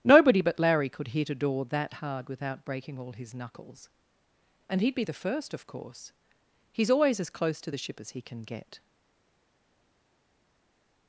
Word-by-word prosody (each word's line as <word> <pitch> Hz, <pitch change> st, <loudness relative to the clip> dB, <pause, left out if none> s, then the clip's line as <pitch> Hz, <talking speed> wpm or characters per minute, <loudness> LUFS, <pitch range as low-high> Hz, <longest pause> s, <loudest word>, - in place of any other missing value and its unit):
"Nobody 265 Hz, -, +10 dB
but 170 Hz, -2 st, -1 dB
Larry 160 Hz, -4 st, +4 dB
could 125 Hz, -, -9 dB
hit 150 Hz, +4 st, -2 dB
a 145 Hz, -, -3 dB
door 135 Hz, 0 st, -1 dB
that 150 Hz, +4 st, -3 dB
hard 135 Hz, -4 st, -7 dB
without 135 Hz, 0 st, -7 dB
breaking 135 Hz, 0 st, -8 dB
all 125 Hz, 0 st, -11 dB
his 125 Hz, -1 st, -14 dB
knuckles!" 120 Hz, -2 st, -14 dB, 0.8 s
"And 190 Hz, 0 st, 0 dB
he'd 250 Hz, +6 st, +2 dB
be 250 Hz, -, -1 dB
the 225 Hz, -, -3 dB
first, 275 Hz, +10 st, -5 dB
of -, -, -10 dB
course -, -, -14 dB, 0.6 s
he's 225 Hz, 0 st, 0 dB
always 265 Hz, -4 st, +5 dB
as 180 Hz, -, -5 dB
close 160 Hz, -1 st, -3 dB
to 160 Hz, -, -8 dB
the 140 Hz, -, -6 dB
ship 125 Hz, -, -8 dB
as 105 Hz, -, -12 dB
he 130 Hz, -, -11 dB
can 120 Hz, -1 st, -13 dB
get. 110 Hz, -, -13 dB
150 Hz, 175 wpm, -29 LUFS, 130-190 Hz, 0.8 s, Nobody